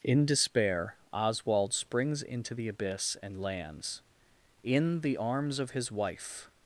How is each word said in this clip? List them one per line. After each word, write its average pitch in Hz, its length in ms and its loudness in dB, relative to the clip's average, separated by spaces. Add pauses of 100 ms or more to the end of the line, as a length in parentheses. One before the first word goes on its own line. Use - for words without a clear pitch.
In 139 220 6
despair 104 680 2 (180)
Oswald 107 640 2
springs 143 480 0
into 120 320 -6
the 117 120 -4
abyss 101 540 -2
and 95 180 -10
lands, 87 600 -6 (640)
in 156 380 2
the 143 140 2
arms 135 440 -2
of 127 120 -4
his 127 200 -4
wife! 101 580 -6 (160)